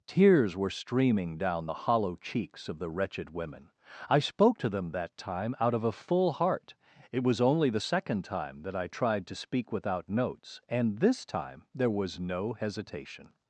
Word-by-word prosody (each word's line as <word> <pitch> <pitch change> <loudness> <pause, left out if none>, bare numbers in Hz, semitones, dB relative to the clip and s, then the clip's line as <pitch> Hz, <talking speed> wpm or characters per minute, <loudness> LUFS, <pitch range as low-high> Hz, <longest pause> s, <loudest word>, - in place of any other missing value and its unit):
Tears 165 - +7
were 95 0 0
streaming 105 -6 +1
down 80 0 -2
the 80 - -4
hollow 105 -5 +1
cheeks - - -6
of - - -7
the 85 -1 -5
wretched 95 0 -4
women. 85 -2 -9 0.4
I 140 - +6
spoke 210 - +5
to 125 - 0
them 95 -5 -4
that - - -6
time 105 +7 -4
out 120 +1 +3
of 115 - -1
a 115 - +1
full 180 -1 +1
heart. - - -1 0.4
It 130 +2 -1
was 125 -1 +3
only 140 +2 +5
the 110 -1 -1
second 105 - -1
time 70 +2 -7
that 95 0 -6
I 90 -1 -3
tried 105 -6 -1
to 95 - -10
speak 125 +4 -4
without 90 -1 -3
notes, 120 +4 -3
and 115 -4 0
this 255 - +3
time - - -7
there 125 -4 +2
was 95 -6 -2
no 90 +6 -3
hesitation. 105 -2 -8
110 Hz, 185 wpm, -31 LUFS, 90-125 Hz, 0.4 s, Tears